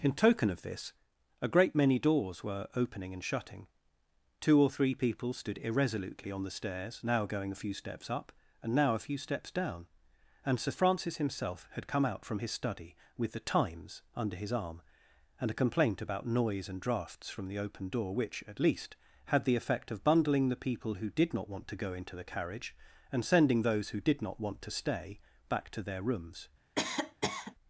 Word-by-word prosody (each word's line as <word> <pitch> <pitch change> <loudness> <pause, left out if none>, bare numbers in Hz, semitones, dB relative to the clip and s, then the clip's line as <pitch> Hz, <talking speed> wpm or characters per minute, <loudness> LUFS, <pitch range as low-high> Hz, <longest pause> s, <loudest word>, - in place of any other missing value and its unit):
In 140 -2 +4
token 215 - +6
of 90 - -5
this, - - -7 0.5
a - - +3
great 180 -1 +6
many 135 -4 +6
doors 145 - +2
were 100 0 -4
opening 100 -7 -2
and 90 -1 -9
shutting, - - -4 0.7
two 150 -1 +8
or 145 - +9
three 135 -1 +2
people 120 0 0
stood 105 -4 -6
irresolutely 110 -5 -1
on 95 0 -4
the 95 - -4
stairs, 95 +4 -6
now 115 -2 +2
going 100 -1 -3
a 95 - -8
few 105 -2 -3
steps - - -9
up, - - -4 0.3
and 115 - -2
now 140 -4 +5
a 110 - -5
few 145 - -3
steps 140 +1 -5
down, 90 - -3 0.6
and 130 -2 +3
Sir - - -1
Francis 185 -2 +2
himself 90 - -3
had - - -8
come 140 -1 +3
out 130 - -3
from 105 -4 -4
his 115 0 -4
study, 90 - -4 0.2
with - - -2
the - - -4
"Times" 80 -1 -1
under 110 -4 -2
his 105 +3 -5
arm, 85 -8 -3 0.6
and - - 0
a - - -5
complaint - - +3
about - - -4
noise 115 -6 +1
and 95 0 -6
draughts 90 - -3
from 95 - -7
the 100 +2 -5
open 100 -2 -5
door 100 -4 -2
which, 115 -5 -2
at - - -14
least, - - +2 0.3
had - - +3
the 125 -1 +5
effect 120 - -2
of 110 - -6
bundling 150 -4 +6
the 125 - -2
people 115 -4 -2
who 105 +2 -4
did 165 +8 +3
not 110 - -3
want 95 -1 -9
to 100 - -6
go 95 -1 -4
into 90 0 -9
the 90 - -9
carriage, - - -6 0.3
and 120 -3 0
sending 145 -10 +7
those 110 -3 +2
who 105 - -4
did 150 -2 +3
not - - -5
want 105 -2 -5
to - - -10
stay - - -3 0.3
back - - -2
to - - -6
their 95 -2 -5
rooms. 95 -8 -4
110 Hz, 200 wpm, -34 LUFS, 95-135 Hz, 0.7 s, or